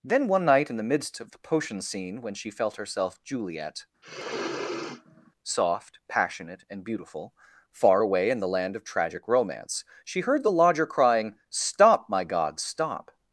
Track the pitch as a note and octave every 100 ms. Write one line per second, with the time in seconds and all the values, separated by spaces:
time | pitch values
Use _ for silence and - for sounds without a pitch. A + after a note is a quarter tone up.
0 | C3 C4 B3+ F#3+ E3+ C#3 D3 A2+ A2 C#3
1 | - - A#2 - - D#3+ - G2 - G2+
2 | F#2 A2 A2 G2 A2 - A2 - G#2 -
3 | F#2+ - - C3+ F#2+ D#2+ D2+ - - _
4 | - - - - E4 - - - - -
5 | _ - _ _ - - F2 F#2+ - -
6 | - A2 F2+ - E2 F#2 _ G2+ F#2+ G#2+
7 | F2 D#2 G2+ _ - _ _ - A2 F#2+
8 | A2 F#2 G2+ B2+ F#2+ F#2 F#2 G#2 - G2
9 | E2+ F2 - B2 G#2 A#1 G1+ - - -
10 | - F3+ F3+ D4 C#4 E3+ F3 D#3+ D3+ -
11 | B2 A#2 G#2+ - _ - - - G#3+ G#3
12 | - F#2+ F2+ F2+ D#2 - - - D#3 G2
13 | - _ _